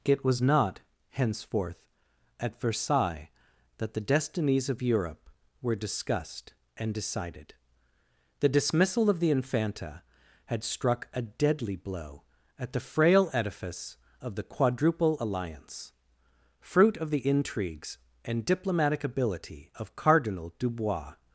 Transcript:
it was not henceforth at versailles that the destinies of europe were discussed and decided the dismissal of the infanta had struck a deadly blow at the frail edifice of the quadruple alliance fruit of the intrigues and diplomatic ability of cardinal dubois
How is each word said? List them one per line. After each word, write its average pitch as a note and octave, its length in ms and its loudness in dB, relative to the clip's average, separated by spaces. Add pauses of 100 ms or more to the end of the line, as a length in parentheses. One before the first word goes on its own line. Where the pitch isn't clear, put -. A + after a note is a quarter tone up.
it C#3 220 2
was B2+ 160 2
not B2+ 380 4 (300)
henceforth G#2+ 680 -2 (640)
at A#2 200 -6
versailles G#2+ 720 -2 (480)
that A2+ 160 -6
the A2 80 -2
destinies C3+ 680 0
of B2 140 -4
europe G#2 480 -2 (320)
were A#2+ 140 0
discussed - 800 -6 (220)
and A2 180 -4
decided F2 600 -6 (840)
the C#3+ 100 4
dismissal F3 600 4
of F3+ 100 2
the E3 120 2
infanta G#2+ 720 -2 (440)
had A2 160 -4
struck - 500 -2
a B2+ 80 -4
deadly A#2+ 540 0
blow E2 480 -8 (340)
at B2+ 140 -8
the B2+ 100 -2
frail F3 520 4
edifice G2+ 640 -4 (240)
of A2 160 -6
the G#2 80 -4
quadruple D3+ 760 0
alliance F#2 760 -6 (680)
fruit G3+ 380 4
of D#3 120 -4
the C#3+ 160 0
intrigues G#2+ 680 -2 (260)
and A#2 220 -4
diplomatic E3+ 580 0
ability G#2 760 -4
of - 200 -10
cardinal G#2+ 640 2
dubois G#2+ 580 -2 (200)